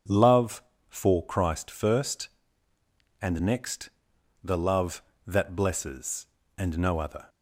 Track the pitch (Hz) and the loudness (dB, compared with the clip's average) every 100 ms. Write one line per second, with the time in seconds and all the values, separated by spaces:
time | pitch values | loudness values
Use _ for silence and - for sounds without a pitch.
0 | - 101 120 123 117 - _ _ _ - | 2 6 8 6 4 -8 _ _ _ -2
1 | 101 90 - - 87 80 - - 107 120 | 2 2 0 -2 0 -2 -10 -4 0 0
2 | 143 - - _ _ _ _ _ _ _ | -2 -10 -12 _ _ _ _ _ _ _
3 | _ _ 95 85 92 123 - - - _ | _ _ -4 0 0 -2 -4 -12 -14 _
4 | _ _ _ _ 87 90 90 95 90 - | _ _ _ _ -4 0 2 0 0 -6
5 | _ _ - 95 - 87 98 87 78 65 | _ _ -2 0 0 -2 -2 -2 -8 -10
6 | - - - _ _ - 92 80 92 82 | -10 -12 -14 _ _ -6 -4 0 0 0
7 | 76 - - _ | -4 -10 -18 _